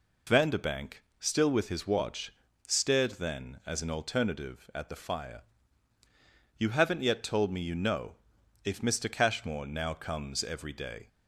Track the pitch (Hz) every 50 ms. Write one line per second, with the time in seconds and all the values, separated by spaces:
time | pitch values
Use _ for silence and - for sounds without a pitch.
0 | _ _ _ _ _ - 117 131 156 156 127 87 - 80 69 67 71 - - -
1 | _ _ _ _ - - - 147 156 151 135 113 98 - 113 101 - 98 104 98
2 | - 60 - - - - _ _ _ _ _ _ _ - - - - - 135 135
3 | 131 120 - - 87 82 73 65 64 64 67 - _ - 82 80 82 82 80 78
4 | 76 - - 127 120 101 82 71 71 64 64 - - - _ 76 78 - 78 -
5 | - - 92 80 71 62 58 55 - _ _ _ _ _ _ _ _ _ _ _
6 | - _ _ _ _ _ _ _ _ _ _ _ 113 107 113 143 170 165 180 -
7 | 131 120 113 110 - - 117 107 104 98 92 90 87 85 85 85 92 110 101 69
8 | 58 57 - _ _ _ _ _ _ _ _ _ _ 101 95 - - 120 113 -
9 | - 110 - - 120 113 - - - 87 78 73 71 69 76 80 80 80 78 -
10 | - - 80 78 71 69 67 - - - 82 76 - 76 69 - 69 62 57 57
11 | 58 _ _ _ _